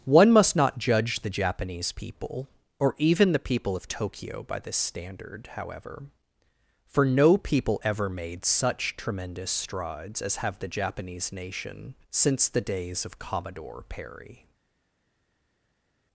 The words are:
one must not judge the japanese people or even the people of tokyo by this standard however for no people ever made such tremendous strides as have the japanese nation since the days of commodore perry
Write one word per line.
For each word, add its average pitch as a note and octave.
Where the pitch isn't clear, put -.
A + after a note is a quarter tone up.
one E3+
must A3
not C#3+
judge A#2
the G#2+
japanese F#2
people A2+
or C#3
even E3+
the D3
people A2
of -
tokyo G#2+
by -
this -
standard -
however F2
for -
no C#3
people B2
ever G#2
made F2+
such -
tremendous F#2
strides E2+
as -
have G#2
the F#2+
japanese F#2
nation G2+
since -
the -
days F2+
of -
commodore E2+
perry -